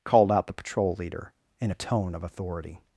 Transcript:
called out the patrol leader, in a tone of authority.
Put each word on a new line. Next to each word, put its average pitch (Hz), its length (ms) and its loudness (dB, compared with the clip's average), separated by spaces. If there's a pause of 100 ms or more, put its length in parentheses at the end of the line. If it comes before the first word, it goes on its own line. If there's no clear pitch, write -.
called 107 280 6
out 98 160 2
the 98 60 -12
patrol 95 440 -2
leader, - 360 -10 (260)
in 113 120 -2
a 92 60 -2
tone 98 400 -4
of 85 80 -8
authority. 87 580 -8 (160)